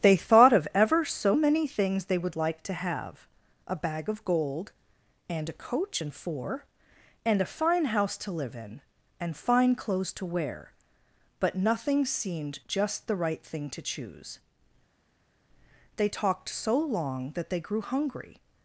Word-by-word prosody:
They 200 -1 +9
thought 230 +8 +10
of 190 -10 +5
ever 220 +12 +5
so 200 -6 +2
many 305 +1 +3
things 195 -6 -1
they 185 -1 +1
would 180 -2 -4
like 160 0 -2
to 190 - -5
have, 175 -2 -5 0.4
a 185 - -2
bag 155 -2 -4
of 215 +1 -4
gold, 165 0 -1 0.6
and 160 -2 -4
a - - -11
coach 330 - -3
and 150 -3 -6
four, 170 - -6 0.6
and 215 -4 +3
a 190 - -2
fine 335 +1 +2
house 205 -6 +1
to 205 - -7
live 145 -7 -5
in, 115 +3 -12 0.4
and 170 -2 -4
fine 250 - +4
clothes 190 -6 -3
to 190 - -7
wear, 170 -6 -5 0.7
but - - +1
nothing 230 +8 +1
seemed 170 - -3
just 205 +3 -1
the 215 - 0
right 165 -3 -3
thing 145 -2 -7
to - - -8
choose. - - -8 1.6
They 210 -1 +2
talked 200 -2 -2
so 230 +5 0
long 145 - -3
that 170 -2 -5
they 180 -2 -2
grew 210 +6 -3
hungry. 265 +5 -4
190 Hz, 160 wpm, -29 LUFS, 160-230 Hz, 1.6 s, thought